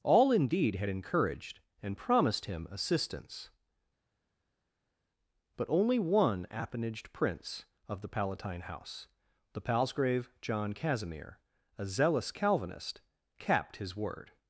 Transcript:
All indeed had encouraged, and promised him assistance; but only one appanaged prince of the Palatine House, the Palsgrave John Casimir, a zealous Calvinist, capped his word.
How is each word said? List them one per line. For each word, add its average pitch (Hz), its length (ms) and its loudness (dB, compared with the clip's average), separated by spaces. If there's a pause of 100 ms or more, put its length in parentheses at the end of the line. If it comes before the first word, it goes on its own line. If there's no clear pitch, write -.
All 226 280 8
indeed 151 440 4
had 98 140 0
encouraged, 95 720 -2 (240)
and 101 140 -4
promised 214 480 2
him 82 260 -6
assistance; - 800 -4 (2000)
but - 120 -2
only 220 300 4
one 160 520 4
appanaged 113 640 -6
prince - 520 -4 (220)
of 98 140 -6
the - 80 -8
Palatine 95 540 -4
House, - 460 -12 (440)
the 104 80 -6
Palsgrave 127 680 0 (120)
John 104 320 -2
Casimir, 98 680 -4 (360)
a 101 100 -4
zealous 127 440 2
Calvinist, 131 720 -2 (380)
capped - 400 0
his 92 180 -6
word. - 360 -6 (180)